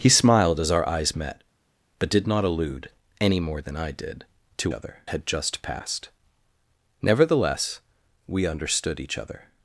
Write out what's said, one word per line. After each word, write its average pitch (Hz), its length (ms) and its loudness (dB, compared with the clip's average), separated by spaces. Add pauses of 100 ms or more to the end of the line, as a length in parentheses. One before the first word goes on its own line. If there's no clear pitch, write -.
He 127 80 6
smiled 104 500 6
as 80 120 0
our 85 180 2
eyes 80 260 -2
met, 76 280 -8 (600)
but 80 80 -2
did 104 180 2
not 107 160 2
allude, 80 460 -2 (320)
any 98 180 4
more 78 220 -4
than 73 160 -8
I 78 160 -6
did, - 320 -12 (320)
to - 140 -2
other - 400 -10
had 76 180 -6
just - 340 -6
passed. - 480 -10 (920)
Nevertheless, 120 760 2 (480)
we 92 220 -2
understood 78 520 -4
each 67 160 -8
other. - 300 -12 (180)